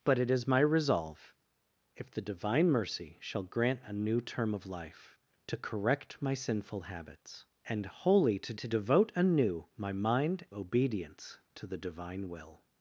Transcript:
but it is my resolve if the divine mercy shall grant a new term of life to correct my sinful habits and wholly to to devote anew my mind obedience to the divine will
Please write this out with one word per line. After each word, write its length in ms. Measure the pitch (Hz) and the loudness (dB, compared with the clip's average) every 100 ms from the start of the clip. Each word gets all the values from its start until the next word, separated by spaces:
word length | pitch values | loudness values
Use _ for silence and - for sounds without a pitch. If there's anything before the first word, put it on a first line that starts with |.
but 140 | - 127 | 4 4
it 140 | 123 | 4
is 160 | 127 120 | 2 4
my 120 | 131 | 4
resolve 720 | 147 160 143 92 80 78 - _ _ _ _ _ _ - | 6 4 4 2 0 -12 -20 _ _ _ _ _ _ -16
if 140 | - | -8
the 100 | - | -6
divine 500 | 101 92 107 123 175 | -6 -4 0 2 4
mercy 460 | 131 95 - 80 - | 4 0 -6 -12 -14
shall 240 | - 110 | -6 -6
grant 420 | 92 117 120 131 | -4 0 0 0
a 120 | 117 | -6
new 280 | 104 107 117 | -4 0 0
term 340 | 120 - 110 | -2 -2 -2
of 120 | 104 95 | -2 -6
life 500 | 90 80 - - _ _ _ - | -8 -10 -16 -20 _ _ _ -10
to 100 | 117 | -8
correct 600 | - 107 104 143 - - | -6 -2 0 0 -2 -8
my 120 | 135 | -6
sinful 480 | 135 - 107 - 104 | -4 -2 -2 -2 -8
habits 640 | 90 87 76 73 - - - _ - | -8 -10 -12 -18 -20 -20 -20 _ -6
and 180 | 110 | -6
wholly 540 | 98 - 185 202 143 98 | -6 -2 4 6 4 2
to 160 | - | -4
to 160 | 107 117 | -8 -2
devote 440 | 110 101 151 220 180 | -2 4 4 4 2
anew 500 | 185 160 113 82 - - | 4 4 2 0 -8 -8
my 160 | 101 | -4
mind 540 | 98 107 123 151 185 - | -2 0 2 0 -4 -8
obedience 840 | 101 92 123 131 104 78 - - - _ | -10 0 2 2 -2 -8 -14 -18 -20 _
to 120 | - 95 | -14 -10
the 100 | 92 | -6
divine 520 | 90 82 87 95 95 | -6 -8 -8 -6 -8
will 320 | 85 78 78 _ _ | -10 -14 -20 _ _